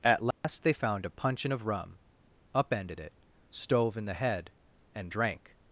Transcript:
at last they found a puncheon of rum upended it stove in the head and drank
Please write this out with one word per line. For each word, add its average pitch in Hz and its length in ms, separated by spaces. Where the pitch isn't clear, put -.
at 104 220
last - 380
they 156 100
found 104 320
a 85 60
puncheon 131 400
of 113 160
rum 92 320
upended 98 440
it 78 140
stove 117 480
in 107 80
the 101 80
head 98 400
and 92 160
drank 107 460